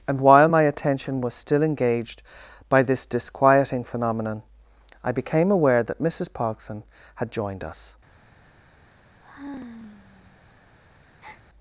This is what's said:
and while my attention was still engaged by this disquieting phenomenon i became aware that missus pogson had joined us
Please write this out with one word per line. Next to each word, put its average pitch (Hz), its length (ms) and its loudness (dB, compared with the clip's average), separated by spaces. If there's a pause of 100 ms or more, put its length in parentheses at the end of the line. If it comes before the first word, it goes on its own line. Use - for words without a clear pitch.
and 139 120 -4
while 139 280 8
my 165 180 4
attention 139 580 -2
was 120 120 -4
still 147 300 0
engaged 123 600 -2 (460)
by 135 140 6
this 127 220 0
disquieting 135 800 2
phenomenon 113 600 -6 (600)
i 123 80 -4
became 160 400 0
aware 135 320 2
that - 180 -6
missus 165 280 -4
pogson 110 540 -8 (320)
had 117 160 -6
joined 101 320 -6
us - 320 -12 (3750)